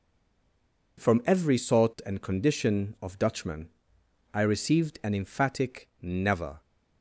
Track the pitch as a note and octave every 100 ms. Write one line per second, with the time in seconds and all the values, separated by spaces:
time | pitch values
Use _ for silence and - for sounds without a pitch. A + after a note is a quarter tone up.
0 | _ _ _ _ _ _ _ _ _ _
1 | - A#2 D3 F#3+ D#3+ B2 - A#2+ A2+ -
2 | - G2 - F#2+ C#3 - B2 G2+ G2+ -
3 | F#2 - A2 - F2+ D#2 E2 _ _ _
4 | _ _ _ G#2 G#2+ G#2 - D#3 D#3+ -
5 | G#2 G2+ F#2+ - C3+ - B2+ - - _
6 | F2+ F2+ G2 F#2+ D2+ C#2+ _ _ _ _